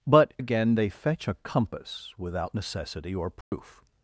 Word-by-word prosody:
But 150 +2 +9
again 115 -3 +3
they 110 -2 +3
fetch 150 - -2
a 105 - 0
Compass - - -2
without 90 +2 -4
necessity 95 -3 -5
or 90 -1 -2
proof. - - -11
105 Hz, 150 wpm, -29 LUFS, 90-125 Hz, -, But